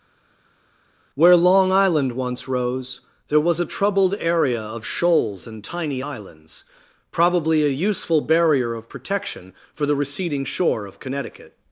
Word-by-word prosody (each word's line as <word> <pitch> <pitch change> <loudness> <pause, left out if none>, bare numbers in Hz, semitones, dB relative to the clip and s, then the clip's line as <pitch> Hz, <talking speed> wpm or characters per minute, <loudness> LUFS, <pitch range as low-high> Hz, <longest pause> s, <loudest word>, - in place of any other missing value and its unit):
Where 175 +5 +7
Long 185 +2 +4
Island 170 -9 +2
once 125 +1 -4
rose, 125 0 -3 0.3
there 150 +1 +2
was 170 0 +2
a 175 - -1
troubled 195 -1 +1
area 160 -9 0
of 110 +1 -8
shoals 115 - +1
and 110 -2 -11
tiny 150 -2 -4
islands, 100 - -8 0.5
probably 160 -3 +2
a 135 -2 -1
useful 170 -3 +2
barrier 145 -7 +1
of 115 0 -13
protection 140 - -5 0.2
for 150 - -2
the 145 0 +1
receding 145 +1 0
shore 125 - +1
of 100 - -14
Connecticut. 135 -1 -8
145 Hz, 140 wpm, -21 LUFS, 125-175 Hz, 0.5 s, Where